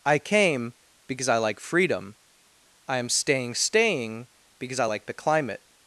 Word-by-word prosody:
I 145 +1 +5
came, 150 - +2 0.3
because 135 -1 -4
I 115 - +4
like 110 -2 -2
freedom; 105 - 0 0.7
I 130 -2 -1
am 120 0 -6
staying 125 -2 +1
staying 125 - +1 0.3
because 130 0 -7
I - - +2
like 105 -2 -4
the - - -7
climate. 155 -5 -1
130 Hz, 155 wpm, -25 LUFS, 115-155 Hz, 0.7 s, I